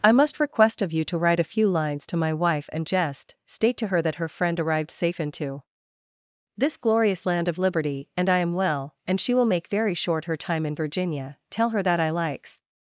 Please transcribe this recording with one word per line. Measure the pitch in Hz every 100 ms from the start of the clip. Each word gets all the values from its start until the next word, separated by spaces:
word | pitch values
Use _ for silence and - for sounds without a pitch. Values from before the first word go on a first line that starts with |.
I | 214
must | 240 294 -
request | 294 - 220 -
of | 180
you | 160
to | 160 170
write | 170 170
a | 160
few | - 214
lines | 175 151 147 -
to | 170
my | 160
wife | 156 175 151 -
and | 160 160
jest | 185 156 143 - - -
state | - 226 240
to | 208
her | 180
that | 151 -
her | 165
friend | - 175 170
arrived | 160 156 151
safe | - 175 175
into | 151 - 143 135 _ _ _ _ _ _ _ _ _ -
this | 285 -
glorious | 226 220 220 185 185
land | 175 170
of | 170
liberty | 185 175 147 139 - -
and | 180
I | 180
am | 175
well | 175 185 147 139 _ -
and | 190
she | -
will | 247 240
make | 175 -
very | 202 220 175
short | - 160 160
her | 160
time | - 160 156
in | 151
Virginia. | 156 180 180 147 135 - _
tell | - 233
her | 220
that | 185 170
I | 160
likes | 170 165 135 - - _ _